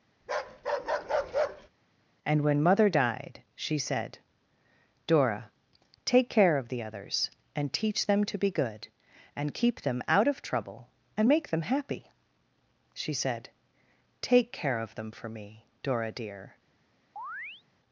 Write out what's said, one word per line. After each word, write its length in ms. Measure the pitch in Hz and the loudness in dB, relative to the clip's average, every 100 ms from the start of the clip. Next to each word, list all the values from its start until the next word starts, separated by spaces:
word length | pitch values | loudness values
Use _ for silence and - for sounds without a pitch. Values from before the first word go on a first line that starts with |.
| _ _ - - - - - - - - - 571 - 539 605 - - _ _ _ _ _ | _ _ -6 -6 -6 -10 -4 -4 -2 -4 0 -2 0 0 -2 -4 -20 _ _ _ _ _
And 180 | - 151 | 0 2
when 200 | 147 143 | 2 4
Mother 260 | 160 196 214 | 4 4 4
died 520 | 165 123 - - - _ | 4 0 -2 -12 -18 _
she 220 | - - 151 | -14 -6 -4
said, 420 | - 123 113 - _ _ _ _ _ _ _ _ - | -2 -4 -6 -12 _ _ _ _ _ _ _ _ 2
"Dora, 440 | 160 127 107 117 _ _ _ _ _ - | 4 4 0 -8 _ _ _ _ _ 4
take 220 | 247 247 | 4 4
care 260 | 226 185 147 | 6 6 4
of 120 | 117 | 0
the 140 | 123 | -6
others, 480 | 110 104 98 - - _ _ | -6 -10 -8 -6 -6 _ _
and 180 | - 143 | -4 -2
teach 340 | - 214 - - | -2 -2 -2 2
them 180 | 202 | 2
to 140 | 208 196 | 2 0
be 120 | 202 | 0
good, 360 | 180 120 107 - _ _ - - - | 2 -2 -4 -18 _ _ -20 -14 -6
and 180 | 147 | -4
keep 280 | - 240 240 | 2 0 2
them 180 | 139 123 - | -2 -2 2
out 180 | 170 247 | 4 4
of 140 | 269 | 0
trouble 480 | - 123 101 107 - _ _ - | -2 -4 -4 -14 -16 _ _ 2
and 120 | 220 | 4
make 220 | 311 - | 4 2
them 140 | 165 | -4
happy." 500 | 160 269 - - - _ _ _ _ _ _ _ _ | 0 -2 -2 -10 -10 _ _ _ _ _ _ _ _
She 200 | - - | -10 -6
said, 380 | 143 135 117 - _ _ _ _ _ _ _ | -4 -2 -4 -8 _ _ _ _ _ _ _
"Take 320 | - 247 - | 4 4 4
care 260 | - 147 117 | -4 -2 -2
of 160 | 113 | -4
them 160 | - 110 | -8 -10
for 180 | - 113 | -10 -12
me, 360 | 113 104 110 _ _ | -10 -14 -18 _ _
Dora 300 | 139 120 113 | -4 -2 -2
dear." 420 | 107 107 98 110 _ _ _ _ _ _ 831 1077 - 1077 - _ _ _ | -6 -10 -10 -16 _ _ _ _ _ _ -14 -12 -12 -14 -16 _ _ _